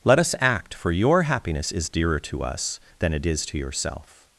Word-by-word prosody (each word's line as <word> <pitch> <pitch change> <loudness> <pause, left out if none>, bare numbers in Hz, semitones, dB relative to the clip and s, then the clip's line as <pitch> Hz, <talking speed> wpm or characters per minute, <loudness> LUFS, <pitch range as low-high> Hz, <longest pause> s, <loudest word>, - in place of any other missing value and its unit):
Let - - +8
us 175 -1 +4
act, 130 0 +2
for 85 - -2
your 135 - +5
happiness 85 - -1
is 85 -3 -2
dearer 80 -2 0
to - - -7
us - - -3 0.2
than 90 -2 +1
it 75 0 -4
is 80 -2 0
to 80 - -6
yourself. 70 -2 -5
85 Hz, 205 wpm, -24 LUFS, 75-130 Hz, 0.2 s, Let